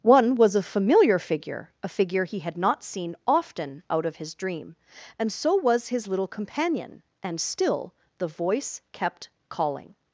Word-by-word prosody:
One 250 +1 +8
was 220 -4 +6
a 205 - +3
familiar 210 - +5
figure, 160 -2 -5
a - - -3
figure 190 0 0
he 195 +2 -6
had 170 0 -7
not 190 +3 +1
seen 170 -3 -7
often 175 - 0
out 160 0 0
of 160 -1 -3
his 160 0 -9
dream, 165 -3 -7 0.4
and 225 -1 -1
so 310 - +1
was 240 -9 +2
his 245 -4 -3
little 190 0 -1
companion, 295 - -4 0.2
and 170 -4 -6
still 375 - -1 0.2
the 180 - -2
voice 175 - -2
kept - - -5 0.2
calling. - - -4
195 Hz, 165 wpm, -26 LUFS, 170-240 Hz, 0.4 s, One